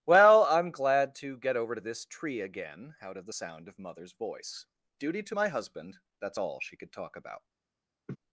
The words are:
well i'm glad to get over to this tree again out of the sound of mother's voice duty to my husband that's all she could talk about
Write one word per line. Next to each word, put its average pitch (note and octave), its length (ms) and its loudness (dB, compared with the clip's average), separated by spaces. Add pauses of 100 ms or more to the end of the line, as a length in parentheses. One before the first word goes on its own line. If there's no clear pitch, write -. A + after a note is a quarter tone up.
well G#3 380 10
i'm E3 260 2
glad C3+ 440 2
to C3+ 220 -12
get B2+ 180 -2
over A#2 200 -2
to A2 60 -10
this A2+ 240 -8
tree C3 360 -8
again F#2+ 600 -12
out F#2+ 160 -14
of F#2 100 -14
the A2 80 -12
sound E2 340 -12
of G2 100 -20
mother's F2+ 360 -16
voice - 520 -12 (320)
duty E3 260 -6
to G#3+ 120 -12
my G#3 160 -2
husband F#2+ 500 -10 (220)
that's G2+ 180 -8
all D#2 220 -4
she - 160 -14
could - 160 -20
talk F2 240 -14
about - 300 -16 (880)